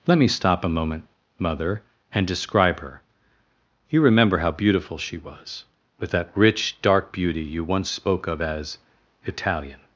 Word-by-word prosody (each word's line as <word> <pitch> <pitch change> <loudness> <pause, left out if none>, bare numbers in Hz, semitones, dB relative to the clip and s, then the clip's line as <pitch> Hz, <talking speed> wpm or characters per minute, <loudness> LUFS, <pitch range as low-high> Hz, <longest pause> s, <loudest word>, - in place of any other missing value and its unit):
Let 175 +1 +7
me 135 -5 +6
stop 90 -3 +1
a - - 0
moment, 80 0 -3 0.3
mother, 105 +2 -3 0.3
and 100 -3 +1
describe 90 -1 +2
her. - - -15 0.9
You 155 - +4
remember 115 - +6
how 85 0 +1
beautiful 95 +3 0
she - - -7
was, - - -14 0.3
with - - -8
that - - -1
rich, 110 +2 +3
dark 95 0 +3
beauty 85 -3 -2
you 80 +2 -6
once 95 +2 -2
spoke 95 -2 -2
of 80 -2 -4
as 75 -2 -5 0.5
"Italian." 70 -2 -4
95 Hz, 155 wpm, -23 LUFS, 80-105 Hz, 0.9 s, Let